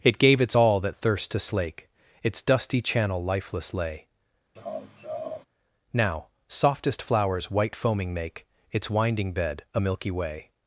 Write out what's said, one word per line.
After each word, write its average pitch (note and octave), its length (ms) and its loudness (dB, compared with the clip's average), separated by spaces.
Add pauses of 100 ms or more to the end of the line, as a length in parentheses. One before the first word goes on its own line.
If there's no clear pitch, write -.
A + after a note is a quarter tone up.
It A#2+ 140 6
gave C3+ 240 6
its B2+ 160 2
all A2+ 260 6
that F#2+ 160 -4
thirst - 340 0
to G#2+ 80 -2
slake; F2+ 500 -4 (340)
Its - 180 -2
dusty B2+ 400 2
channel G2+ 400 0
lifeless F#2+ 520 -2
lay; E2 340 -6 (1900)
Now G2 340 -2 (180)
softest - 560 0
flowers, G2 480 0
white G#2 240 0
foaming, G2 380 -2
make E2 340 -8 (240)
Its - 200 -4
winding G#2+ 420 0
bed E2 320 -4 (100)
a A2+ 60 0
Milky G2 320 0
Way. E2 400 -6 (180)